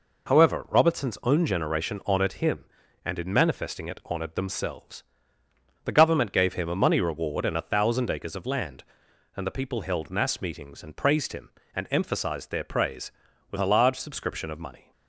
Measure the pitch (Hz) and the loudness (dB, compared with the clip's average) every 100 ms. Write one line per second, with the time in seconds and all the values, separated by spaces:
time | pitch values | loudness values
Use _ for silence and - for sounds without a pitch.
0 | _ _ - 143 165 76 - 110 151 - | _ _ 4 6 6 4 2 4 4 2
1 | 131 - 120 151 156 90 78 80 - 104 | -4 -2 2 2 2 0 0 -2 -2 -4
2 | - 95 95 - 160 82 - _ _ _ | 0 2 2 0 -2 -2 -8 _ _ _
3 | - 87 87 107 170 - 80 - 82 92 | -6 -4 0 2 2 0 -6 -6 -8 -10
4 | - 82 80 - 95 - 90 67 _ - | -6 -6 -4 -2 -4 -2 -6 -6 _ -20
5 | _ _ _ _ _ _ _ _ - 107 | _ _ _ _ _ _ _ _ 0 6
6 | 160 160 110 98 92 - 85 90 135 156 | 6 6 2 2 2 0 -2 2 2 2
7 | 87 78 80 76 98 80 - 104 110 120 | 0 -2 -2 -2 -2 -2 -2 0 0 0
8 | 113 78 82 92 110 135 80 64 - _ | -2 -4 -6 -8 -4 -4 -4 -8 -20 _
9 | _ _ _ - 92 - 131 120 87 87 | _ _ _ -6 -4 -4 -4 -4 -2 -4
10 | 78 95 135 - 92 76 71 71 80 - | -2 -2 -2 -2 -6 -8 -12 -14 -14 0
11 | 139 151 - 73 58 _ _ 92 98 143 | 2 2 -2 -10 -12 _ _ -8 -2 -2
12 | 190 104 85 76 - 82 - 123 82 64 | 0 -4 -2 -6 -6 -6 -4 0 -2 -2
13 | - _ _ _ _ 92 95 107 127 127 | -14 _ _ _ _ -2 2 4 4 2
14 | - - 90 - 80 78 76 64 _ _ | -10 -6 -6 -6 -8 -8 -10 -14 _ _